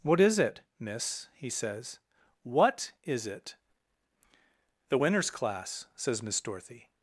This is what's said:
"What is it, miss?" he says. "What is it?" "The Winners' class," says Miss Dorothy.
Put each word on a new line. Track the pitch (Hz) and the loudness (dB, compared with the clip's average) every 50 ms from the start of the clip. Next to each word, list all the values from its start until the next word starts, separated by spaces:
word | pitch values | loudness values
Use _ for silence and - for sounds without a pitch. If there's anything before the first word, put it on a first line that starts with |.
| - | 6
"What | 151 170 170 | 4 6 8
is | 196 214 220 208 | 8 6 6 4
it, | 143 110 - - _ _ _ _ | 2 2 0 -6 _ _ _ _
miss?" | 117 107 104 117 - - - - - - _ | -8 -6 -6 -4 -6 -6 -6 -8 -12 -16 _
he | - 143 123 | -12 -10 -8
says. | - - - 110 104 110 113 - - - _ _ _ _ _ _ _ _ _ | -6 -4 -4 -4 -6 -6 -10 -12 -16 -16 _ _ _ _ _ _ _ _ _
"What | 120 120 147 196 254 175 - - - _ _ _ | 0 4 4 4 4 4 -2 -12 -12 _ _ _
is | 165 139 120 110 | -4 -4 -4 -4
it?" | 104 98 - _ - - _ _ _ _ _ _ _ _ _ _ _ _ _ _ _ _ _ _ _ _ _ _ _ _ _ _ _ | -6 -10 -10 _ -16 -18 _ _ _ _ _ _ _ _ _ _ _ _ _ _ _ _ _ _ _ _ _ _ _ _ _ _ _
"The | 139 | 2
Winners' | 127 143 160 202 202 - - | 2 4 4 2 2 0 -2
class," | - - 123 107 101 92 92 - - - - _ _ | -4 -4 -4 -4 -4 -6 -8 -10 -12 -12 -14 _ _
says | - - 139 120 107 110 | -6 -4 -2 -2 -2 -4
Miss | 107 98 - | -4 -4 -4
Dorothy. | - 117 98 90 - - 120 120 - _ _ _ | -4 -6 -10 -10 -12 -18 -20 -20 -20 _ _ _